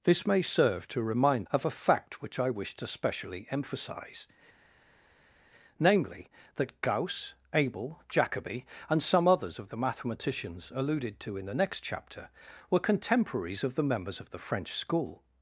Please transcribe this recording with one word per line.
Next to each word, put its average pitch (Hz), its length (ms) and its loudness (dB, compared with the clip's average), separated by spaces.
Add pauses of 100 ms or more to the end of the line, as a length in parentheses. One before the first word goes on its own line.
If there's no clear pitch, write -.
This 175 220 4
may 202 160 4
serve 110 480 2
to 120 140 -2
remind 117 460 2
of 135 140 2
a 156 60 2
fact - 500 0
which - 180 -8
I 131 120 2
wish 104 260 -6
to - 100 -8
specially 95 640 -4
emphasize, - 760 -8 (1500)
namely, 160 520 4 (260)
that - 260 -4
Gauss, 127 540 -2 (180)
Abel, 143 560 -2
Jacobi, - 560 0 (240)
and 156 140 4
some 175 240 6
others 117 320 4
of 101 100 -12
the 113 80 -8
mathematicians 113 960 -4
alluded 135 480 -2
to 101 160 -6
in 95 80 -6
the 98 80 -6
next 185 280 0
chapter - 480 -10 (420)
were 180 80 4
contemporaries 135 840 0
of 131 120 -2
the 156 80 2
members 101 360 -2
of - 120 -14
the 92 80 -12
French - 340 -4
school. - 500 -4 (180)